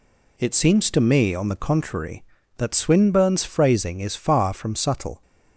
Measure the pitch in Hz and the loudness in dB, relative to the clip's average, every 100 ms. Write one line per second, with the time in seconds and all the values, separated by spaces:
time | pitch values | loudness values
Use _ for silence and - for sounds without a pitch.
0 | _ _ _ _ 123 - 156 208 - - | _ _ _ _ -4 2 2 2 2 2
1 | 117 139 104 87 101 95 - 156 - - | 2 4 2 0 -4 -4 -2 -2 -2 -8
2 | 80 92 - _ _ - 117 - - 170 | -8 -12 -18 _ _ -8 -6 -4 2 4
3 | 208 190 190 185 - - 143 113 87 90 | 4 4 2 0 -4 2 2 2 -2 -8
4 | 101 - - 143 95 98 110 107 - 131 | -8 -6 0 0 0 -4 -8 -4 -4 -4
5 | 76 - _ _ _ | -8 -12 _ _ _